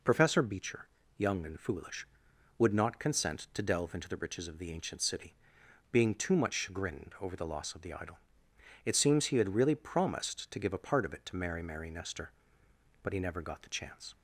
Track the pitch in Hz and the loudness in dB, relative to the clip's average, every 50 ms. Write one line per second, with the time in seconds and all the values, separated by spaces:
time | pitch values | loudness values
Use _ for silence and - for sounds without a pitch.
0 | _ - 120 - 160 160 - 180 135 104 98 92 - - - - - _ _ _ | _ 4 8 8 6 6 6 4 2 2 -2 -6 -6 -8 -10 -12 -16 _ _ _
1 | _ _ _ - 101 101 98 90 80 78 80 - - - 104 82 - - - - | _ _ _ 0 0 2 2 0 -2 -6 -10 -6 -4 -4 -4 -4 -6 -10 -12 -12
2 | - _ _ _ _ _ _ _ _ _ _ _ 117 110 101 104 107 117 - - | -12 _ _ _ _ _ _ _ _ _ _ _ 6 6 6 6 4 2 0 0
3 | - 151 143 - - 87 76 - - _ - - 104 98 92 87 87 82 - 87 | -2 0 0 2 0 -2 -4 -6 -10 _ -6 -4 0 2 2 0 0 -4 -6 -10
4 | 82 - 95 80 82 78 - - 87 82 78 80 90 82 82 82 - - - 80 | -6 -6 -6 -6 -6 -8 -6 -8 -10 -10 -10 -10 -8 -8 -8 -8 -8 -10 -6 -2
5 | - - - - - - _ _ _ _ _ - - - - - _ _ - 117 | -2 -2 -2 -4 -10 -14 _ _ _ _ _ -20 -20 -20 -20 -20 _ _ 4 6
6 | 117 110 104 - - - 190 175 120 - - - - - 92 92 98 90 73 69 | 6 6 2 -2 2 2 4 4 4 2 0 -4 -4 -4 -4 -4 -4 -4 -4 -8
7 | - - - - 98 92 90 - 87 80 78 76 - - - 80 82 85 76 - | -14 -16 -12 -10 -8 -8 -6 -6 -6 -6 -4 -6 -6 -8 -12 -10 -12 -12 -10 -10
8 | - 87 87 - _ _ _ _ _ _ _ - - - - - _ - 104 - | -12 -14 -14 -20 _ _ _ _ _ _ _ -20 -20 -20 -20 -6 _ 0 2 4
9 | - 143 147 151 - - 143 120 107 95 95 110 131 151 151 147 - - - 165 | 6 6 6 4 4 4 4 4 4 4 4 4 4 4 4 0 -4 -2 0 2
10 | 190 147 85 65 - - - - - _ - 110 98 98 95 92 - - 143 139 | 2 2 0 -4 -6 -8 -8 -10 -12 _ -8 -4 -4 -2 -4 -4 -2 0 0 2
11 | 98 76 - - _ - - 92 90 87 82 85 85 85 78 78 80 82 80 82 | 2 0 -6 -10 _ -8 -6 -4 -4 -2 -4 -6 -6 -8 -8 -8 -8 -10 -10 -10
12 | 80 - - - 76 - _ _ _ _ _ _ _ _ _ _ _ _ _ _ | -10 -10 -8 -10 -10 -12 _ _ _ _ _ _ _ _ _ _ _ _ _ _
13 | - - 98 95 92 90 82 87 78 76 76 - - - - - - 71 - _ | -6 -4 -2 -2 -2 -2 -4 -6 -8 -8 -10 -10 -10 -8 -8 -8 -8 -10 -14 _
14 | - - - _ | -18 -18 -18 _